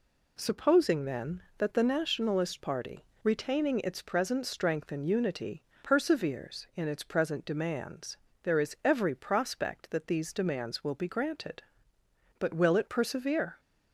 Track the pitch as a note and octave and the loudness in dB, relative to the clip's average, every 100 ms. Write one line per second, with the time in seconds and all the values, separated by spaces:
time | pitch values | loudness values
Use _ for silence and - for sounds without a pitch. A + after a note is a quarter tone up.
0 | _ _ _ - - G#3+ - F4 D4 D#3+ | _ _ _ -8 -4 0 6 6 6 0
1 | C3+ B2 B2 F3+ - _ G#3 - A#3+ C#4 | 0 -4 -4 -6 -10 _ 0 2 2 2
2 | E4 - A3+ F#3+ F3+ - - C3 - - | -2 0 2 2 0 -4 -4 -4 -6 -12
3 | _ _ G#3+ A3 - C#4+ D4 A#3+ - - | _ _ 0 0 0 0 2 0 -2 -6
4 | - F3 F#3 C4 B3+ - E3+ D#3 - C#3+ | -2 0 0 -2 -4 -2 0 0 -4 -4
5 | D3 A3 A#3+ - G#2 D#3 _ _ - C#4 | 0 0 0 -4 -8 -10 _ _ 2 2
6 | - D4 D#3+ A#2+ - - - - D#3 D3 | 4 2 2 -4 -10 -16 -12 -6 -4 -4
7 | - E3+ D#3+ C#3+ - D3+ E3 C#3+ - - | -2 0 0 -2 -4 -2 -2 -4 -8 -12
8 | - - _ _ F3+ D#3+ D3+ - - C#4+ | -16 -16 _ _ 0 2 0 0 2 4
9 | F#3 B2+ - G3+ B3+ - - - - E3 | 2 -2 0 0 0 -4 -6 -6 -6 -6
10 | - E3 D#3+ - F#3 C3 A#2 - D3 C#3 | -2 -2 -2 -2 -2 -2 -4 -4 -4 -4
11 | F3+ A3 D4 D#4 - - _ _ _ _ | -4 -2 -4 -4 -10 -12 _ _ _ _
12 | _ _ _ _ F3+ D#3+ F3 F#3 G#3 - | _ _ _ _ -4 4 4 4 2 -2
13 | A#3 C4 C4 D#4 F3 - _ _ _ | 0 -2 0 0 -2 -8 _ _ _